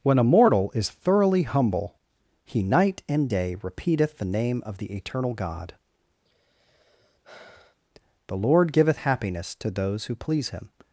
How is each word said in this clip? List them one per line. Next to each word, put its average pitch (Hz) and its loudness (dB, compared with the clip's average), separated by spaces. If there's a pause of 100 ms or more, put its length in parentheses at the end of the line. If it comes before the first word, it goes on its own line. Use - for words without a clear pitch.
When 135 4
a 123 6
mortal 127 6
is 107 -2
thoroughly 190 2
humble, 107 -2 (460)
He 110 -2
night 165 0
and 143 -2
day 90 -2
repeateth 151 -4
the - -6
name 117 -2
of 101 -12
the 101 -10
eternal 127 -6
God. 87 -8 (2500)
The 92 -6
Lord 156 4
giveth 156 4
happiness 95 -4
to - -6
those 98 -2
who 120 -6
please 151 -4
Him. 95 -12 (220)